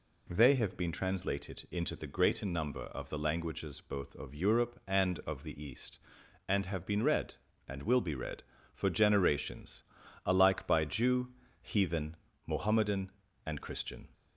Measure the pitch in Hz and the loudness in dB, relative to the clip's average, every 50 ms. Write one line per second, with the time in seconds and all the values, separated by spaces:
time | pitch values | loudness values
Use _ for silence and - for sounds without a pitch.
0 | _ _ _ _ _ - 90 92 113 135 143 127 117 92 - - 90 85 82 - | _ _ _ _ _ -6 2 4 6 6 6 4 0 -2 0 -2 -2 -2 0 -2
1 | 98 95 95 87 - 80 69 73 - - 69 - - - - 87 82 - 80 - | -2 0 -2 0 0 -2 -2 -2 -4 -8 -12 -12 -10 -4 -2 -2 -2 -2 -2 -6
2 | 78 71 - - 90 104 110 - 110 98 85 82 78 76 65 67 58 - - - | -8 -6 2 4 4 4 4 0 -4 -2 -2 -2 -2 -2 -4 -6 -8 -6 -8 -8
3 | 76 - 78 73 76 76 80 85 85 82 76 - - 76 69 - - _ 71 69 | -6 -6 -4 -2 0 0 0 0 -2 -4 -4 -4 -8 -8 -8 -10 -8 _ -6 -6
4 | 67 - - - 71 65 71 76 87 101 113 120 120 120 - - _ - 95 98 | -6 -8 -10 -12 -12 -10 -4 0 2 4 4 4 2 -2 -6 -18 _ -2 0 2
5 | 95 92 90 - - 82 76 67 73 80 - 69 76 71 64 - - - - - | 2 2 0 -2 -4 -6 -6 -6 -6 -10 -8 -8 -8 -8 -8 -8 -10 -12 -12 -14
6 | - - - - - - - - _ - 98 101 90 92 101 90 90 - 101 104 | -20 -20 -20 -20 -20 -20 -20 -18 _ -2 -2 -2 0 -2 -4 -4 -2 -2 -2 0
7 | 110 147 147 90 - - - _ _ _ _ _ _ - 69 69 71 95 127 127 | 2 2 2 0 -2 -4 -12 _ _ _ _ _ _ -10 -8 -6 0 2 2 2
8 | 82 87 71 64 58 50 50 - - _ _ - - _ _ - - 98 85 - | 2 0 -4 -4 -4 -6 -6 -8 -12 _ _ -20 -20 _ _ -2 -2 0 2 4
9 | 107 104 104 101 90 80 73 69 - - 58 57 57 - - - _ _ - - | 4 6 6 6 4 4 2 2 -2 -8 -8 -10 -10 -12 -12 -12 _ _ -20 -20
10 | - - - - _ 101 95 95 95 95 95 - - - 85 80 80 73 - - | -20 -20 -20 -6 _ 2 6 8 8 6 6 2 0 2 2 2 2 0 0 0
11 | 117 127 127 127 127 127 - - - - _ _ _ - - 107 95 80 85 80 | 2 2 2 0 -2 -6 -12 -20 -20 -20 _ _ _ -2 2 2 2 4 2 0
12 | 76 78 82 - _ _ _ _ _ - 78 73 - 104 110 113 107 104 101 98 | -2 -4 -8 -12 _ _ _ _ _ -2 -2 0 2 2 2 2 2 2 0 -2
13 | 95 - - _ _ _ _ _ _ 80 78 76 - - 73 - - - 62 57 | -2 -6 -10 _ _ _ _ _ _ -6 -6 -6 -6 -6 -6 -6 -6 -8 -10 -12
14 | 58 - - _ _ _ _ | -14 -16 -20 _ _ _ _